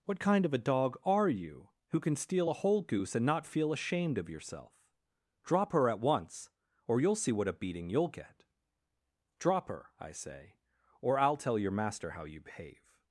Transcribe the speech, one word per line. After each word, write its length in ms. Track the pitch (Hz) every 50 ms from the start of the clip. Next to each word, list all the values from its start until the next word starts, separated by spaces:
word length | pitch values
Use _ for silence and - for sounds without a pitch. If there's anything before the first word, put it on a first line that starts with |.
| _
"What 160 | - 202 190
kind 260 | - 196 202 196 185
of 80 | 156
a 60 | 139 123
dog 400 | 110 147 135 131 131 131 123 - _
are 240 | 185 190 208 208 185
you, 420 | 127 95 85 78 73 - 87 _ _ _ _ _
who 120 | - 160
can 140 | - 165 151
steal 360 | - - - 185 180 175 165
a 60 | 147
whole 280 | - - 196 208 208
goose 320 | 175 - - 98 98 - -
and 100 | 117 117
not 220 | 139 151 - 156
feel 260 | - - 156 156 151
ashamed 460 | 156 151 - - 180 175 175 165 135 101
of 100 | 82 80
yourself? 640 | 80 78 - - 85 76 60 - _ _ _ _ _ _ _ _ _ _ _ _ _ _
Drop 300 | _ - 160 185 202 196
her 160 | - 156 131 120
at 120 | 110 95
once! 500 | 113 139 151 113 82 - - - - - _ _ _ _ _ _ _
or 140 | - 117 123
you'll 140 | 143 190 214
see 180 | 214 - 135
what 160 | 113 104 101 95
a 40 |
beating 360 | 87 - 98 92 85 85 85 87
you'll 200 | 98 143 175 151
get. 360 | - - 71 - _ _ _ _ _ _ _ _ _ _ _ _ _ _ _ _ _ _ _ _ _ _
Drop 300 | - 165 190 180 - -
her, 240 | 92 - - - _ _
I 140 | 82 78
say, 440 | 76 - - - 67 69 71 95 _ _ _ _ _ _ _ _ _ _
or 180 | - 123 135 135
I'll 180 | 139 143 151
tell 220 | 143 - 131 117 107
your 120 | 101 95
master 400 | 95 104 107 107 104 - - 82
how 140 | 80 85 78
you 160 | 78 78 76
behave!" 600 | 73 - - - 85 71 - _ _ _ _ _ _ _